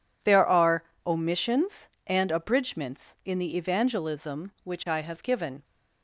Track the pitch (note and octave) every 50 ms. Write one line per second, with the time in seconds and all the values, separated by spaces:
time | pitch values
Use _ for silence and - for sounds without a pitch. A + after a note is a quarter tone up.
0 | _ _ _ _ _ G#3 G3+ G3 E3+ - F3+ F3 E3+ E3 E3 E3 _ _ _ _
1 | _ F3+ E3 E3 E3 E3 F3 F3 - A#3 A#3 C4+ F4+ G4+ - - - _ _ _
2 | _ - F#3 F#3+ F3+ - D#3 E3 - - A#3 C#4 B3+ - - E3 C#3+ B2 C3+ -
3 | - - - _ _ F#3+ F#3 F#3 F3+ D#3+ - F3+ D#3+ F#3+ F3+ G3+ A#3+ B3+ A#3+ G3
4 | D#3 D#3 D3+ D3 - D3+ C#3 D3 F3 G3 _ _ _ F#3 F3+ E3+ - F3 D#3+ D#3
5 | D3+ E3 E3 - - - B3 G3+ F3+ C#3 C3 C#3+ _ _ _ _ _ _ _ _